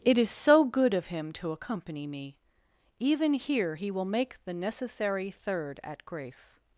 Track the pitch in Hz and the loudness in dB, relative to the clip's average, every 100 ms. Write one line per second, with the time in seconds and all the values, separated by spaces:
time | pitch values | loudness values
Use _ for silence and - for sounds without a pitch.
0 | - 247 226 - - 302 269 262 254 196 | 6 4 2 2 8 8 8 4 4 2
1 | - 170 156 156 170 156 - 202 - 151 | -2 -8 -8 -6 -6 -6 -6 -8 -6 -8
2 | 147 143 139 - _ _ _ _ _ _ | -8 -8 -10 -14 _ _ _ _ _ _
3 | 262 302 311 277 - 269 175 156 202 190 | 0 2 2 0 0 0 0 -2 -4 -4
4 | 185 214 262 - - 175 185 - 247 - | -2 -2 -2 -8 -10 -6 -6 -6 -10 -4
5 | 208 196 196 - - 185 143 139 - 147 | -2 -2 -6 -8 -4 -4 -4 -8 -12 -14
6 | - 165 131 - - - _ | -12 -10 -10 -14 -20 -20 _